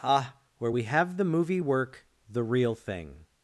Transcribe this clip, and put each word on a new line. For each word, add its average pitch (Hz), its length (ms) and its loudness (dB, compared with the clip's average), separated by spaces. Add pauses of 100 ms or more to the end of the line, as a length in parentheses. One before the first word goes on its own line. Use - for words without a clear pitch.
Ah, 131 300 2 (240)
where 120 140 -2
we 117 140 0
have 165 340 0
the 175 80 0
movie 170 340 0
work 131 480 -2 (240)
the 117 140 -2
real 117 320 2
thing. 80 500 -12 (180)